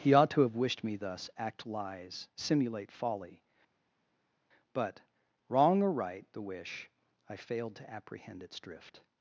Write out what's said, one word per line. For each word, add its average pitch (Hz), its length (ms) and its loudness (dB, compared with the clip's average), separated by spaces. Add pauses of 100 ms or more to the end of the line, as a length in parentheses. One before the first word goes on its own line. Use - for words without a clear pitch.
He 139 140 8
ought 147 160 8
to 151 100 6
have 117 140 6
wished 120 280 0
me 110 120 -2
thus 95 420 -6
act 113 300 -8
lies, 95 680 -8
Simulate 117 560 0
folly, 98 520 -6 (1300)
but, 110 280 -4 (480)
wrong 160 340 6
or 196 80 2
right, 98 400 -4
the 113 100 -10
wish, 92 480 -10 (400)
I 107 60 -8
failed 117 400 -6
to 135 160 -16
apprehend 104 500 -14
its - 200 -14
drift. - 400 -16 (200)